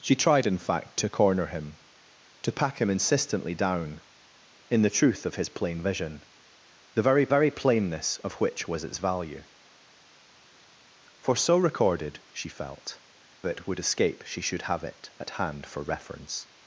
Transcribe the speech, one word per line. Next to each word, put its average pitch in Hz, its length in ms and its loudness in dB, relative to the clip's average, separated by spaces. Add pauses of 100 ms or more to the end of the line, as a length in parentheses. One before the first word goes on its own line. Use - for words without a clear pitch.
She - 120 4
tried 143 320 4
in 95 100 2
fact - 400 -4
to 107 120 -2
corner 95 360 4
him, 78 320 -10 (640)
to - 100 -2
pack - 300 -2
him 107 80 2
insistently 98 640 0
down, 85 480 -2 (680)
in 113 140 4
the 104 80 6
truth 110 380 2
of 82 80 -4
his 90 120 -2
plain 85 360 -4
vision, 87 420 -2 (720)
the 110 80 4
very 135 260 6
very 143 220 4
plainness 104 760 0
of - 160 -6
which - 260 0
was 82 160 -4
its - 140 -10
value; 87 480 -4 (1700)
for 127 160 0
so 170 220 4
recorded, 92 640 2 (100)
she - 180 -10
felt, - 520 -12 (460)
it 85 200 -4
would 90 140 -2
escape - 460 0
she - 160 -8
should - 260 -6
have 87 160 -2
it - 240 -12 (100)
at - 220 -10
hand 73 260 -4
for - 160 -10
reference. 71 680 -8 (180)